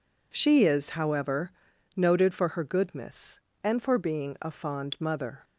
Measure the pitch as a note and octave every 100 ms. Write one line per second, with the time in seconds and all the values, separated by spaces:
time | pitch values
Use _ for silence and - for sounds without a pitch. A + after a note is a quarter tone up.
0 | _ _ _ - D4 D4 F3+ C#3+ - E3
1 | D#3 D3 C#3+ C#3 F3+ _ _ _ _ -
2 | F3 F3 F#3 - F3 - D3 F#3 G3 C#3
3 | - - - - _ _ G#3 A#3+ - B3
4 | E3 D#3 C#3 C3+ D#3+ - D#3 C#3+ C#3 -
5 | D#3+ D3+ B2+ C3+ _